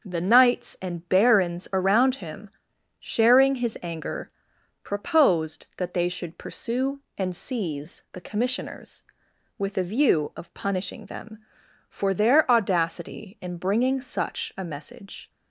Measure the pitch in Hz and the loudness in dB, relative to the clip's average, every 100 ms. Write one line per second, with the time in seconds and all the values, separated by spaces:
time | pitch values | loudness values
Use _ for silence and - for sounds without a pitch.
0 | 175 175 180 240 247 - - - 185 170 | -4 -4 4 6 6 2 -6 -8 -6 -6
1 | _ 185 240 214 175 170 - 190 185 214 | _ 4 6 4 4 -4 -2 0 2 4
2 | 262 247 165 - 202 _ _ _ _ _ | 4 0 -8 -10 -14 _ _ _ _ _
3 | - - 220 254 269 262 240 - 170 165 | -6 2 6 6 6 2 -2 -2 -6 -6
4 | 160 151 - _ _ _ _ _ - 202 | -6 -6 -8 _ _ _ _ _ -6 -6
5 | - 320 262 170 160 - - - 175 180 | 2 4 6 4 0 -8 -16 -6 -4 0
6 | 175 - 165 - 180 - - 247 269 277 | -2 -2 -8 -8 -10 -8 -2 0 0 -4
7 | _ - 185 180 - 247 175 143 147 - | _ -4 -4 -4 -4 -2 -2 -2 -4 -8
8 | _ - - 208 233 - 139 - - - | _ -14 -6 -2 0 -2 -6 -10 -10 -12
9 | _ _ _ _ _ _ 196 190 175 226 | _ _ _ _ _ _ -2 -2 -2 2
10 | 285 165 147 - 170 - 196 190 - 190 | 2 2 0 -8 -14 -6 -2 -2 -4 -10
11 | - 104 - 214 _ _ _ _ _ - | -10 -10 -10 -16 _ _ _ _ _ -2
12 | 196 190 214 285 - 233 196 175 165 - | -2 2 4 4 4 2 4 0 0 -4
13 | 160 - 180 - 180 175 190 220 254 269 | -8 -10 -12 -10 -8 -4 0 2 2 0
14 | - - 160 - - - 175 143 - - | -4 -4 -4 -4 -8 -6 -6 -6 -8 -10
15 | 196 - - _ _ | -14 -14 -18 _ _